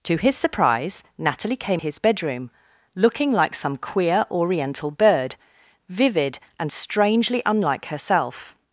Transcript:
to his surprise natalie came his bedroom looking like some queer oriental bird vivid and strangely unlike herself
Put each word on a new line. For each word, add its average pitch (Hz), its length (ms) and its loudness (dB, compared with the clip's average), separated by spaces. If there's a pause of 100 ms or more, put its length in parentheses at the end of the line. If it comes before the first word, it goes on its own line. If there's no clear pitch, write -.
to 170 140 0
his 196 180 2
surprise 151 680 0 (140)
natalie 160 380 -2
came 190 260 -4
his 156 220 -6
bedroom 135 540 -2 (420)
looking 233 380 2
like 180 240 2
some 139 200 -4
queer 180 540 0
oriental 156 640 -2
bird 151 440 2 (540)
vivid 180 480 0 (220)
and 156 120 -4
strangely 220 720 0
unlike 185 420 0
herself 147 680 -2 (200)